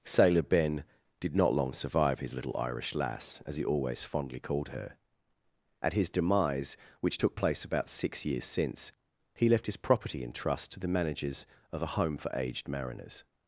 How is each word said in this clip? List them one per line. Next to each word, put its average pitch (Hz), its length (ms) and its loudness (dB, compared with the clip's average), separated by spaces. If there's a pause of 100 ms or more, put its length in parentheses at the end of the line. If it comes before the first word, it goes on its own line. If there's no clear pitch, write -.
Sailor 90 380 6
Ben 76 420 2 (360)
did 78 160 -4
not 85 180 4
long 67 200 0
survive 71 460 2
his 62 140 -8
little 64 240 -6
Irish 62 380 -4
lass, 58 500 -4
as 73 120 -6
he 73 80 -4
always 65 380 0
fondly 65 360 -4
called 71 300 -2
her. 52 280 -10 (840)
At 82 120 0
his 92 160 2
demise, 82 680 2 (240)
which - 200 0
took - 180 2
place - 300 2
about 80 240 -2
six - 360 -2
years 65 200 -2
since, - 460 -2 (440)
he 117 140 4
left 113 180 4
his 104 100 -4
property - 460 0
in 58 100 -8
trust - 400 -2
to - 60 -4
the 92 80 -4
managers 78 600 -2 (260)
of 78 100 -2
a 80 120 -4
"Home 80 220 0
for - 160 -6
Aged 64 360 -4
Mariners." 64 560 -6 (240)